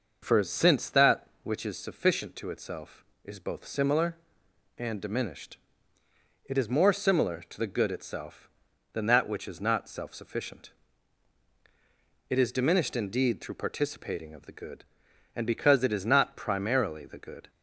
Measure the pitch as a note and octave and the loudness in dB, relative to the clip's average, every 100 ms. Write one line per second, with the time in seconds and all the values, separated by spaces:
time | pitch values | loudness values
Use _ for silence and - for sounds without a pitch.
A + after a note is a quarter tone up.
0 | _ _ - A2 G2 - F3 C3+ - C#3 | _ _ 2 2 2 2 4 4 2 4
1 | C#3 A#2 - _ A2 A2 A2 F#2+ - - | 6 4 -4 _ -6 -4 -4 -6 -10 -2
2 | F#3 - G2 - F#2+ E2 - E2 D2+ - | 0 0 -8 -10 -8 -8 -8 -10 -10 -18
3 | _ _ - G2+ - E2+ - - C#3 D3 | _ _ -14 -8 -6 -6 -6 -2 2 2
4 | E3+ E3 _ _ _ _ _ - A#2+ G#2+ | 0 -4 _ _ _ _ _ -8 -6 -4
5 | F#2+ A2+ G#2+ D2+ - - _ _ _ _ | -2 -2 -2 -6 -16 -20 _ _ _ _
6 | _ _ _ _ - C3 G#2+ C3 G3 - | _ _ _ _ -4 -2 2 4 4 4
7 | - F3 G2+ E2+ - - A2 G#2+ G#2 F#2 | 2 4 2 -2 -10 -4 -2 2 0 0
8 | - E2+ D2+ - - _ _ _ _ A2 | -6 -8 -8 -14 -20 _ _ _ _ -4
9 | G#2+ B2 A2 G2+ - D#2+ G#2+ A2+ - - | 4 4 4 -4 -6 -4 0 0 -2 -10
10 | E2 - - A#2 - - - _ _ _ | -10 -12 -8 -8 -8 -14 -20 _ _ _
11 | _ _ _ _ _ _ _ _ _ _ | _ _ _ _ _ _ _ _ _ _
12 | _ _ _ C3 A#2+ C3 C3 F#3 D3 B2 | _ _ _ 2 2 2 2 2 0 -2
13 | G2+ A#2 C3 G#2+ - G#2 G2+ - C#3+ - | -2 0 0 0 -6 -6 -6 -2 -4 -4
14 | - F2 D#2 D2+ - D#2+ D#2+ C#2+ - _ | -8 -6 -8 -14 -16 -14 -12 -12 -18 _
15 | _ _ _ A#2+ A2+ A#2 D3 C3+ A#2+ G#2 | _ _ _ -6 -4 2 4 6 4 0
16 | G2 C#3 B2+ - - G2 G2+ C3 G2 D#2 | 2 2 2 -4 -4 -2 0 0 0 -6
17 | C#2+ - - D2 - _ | -12 -14 -12 -14 -16 _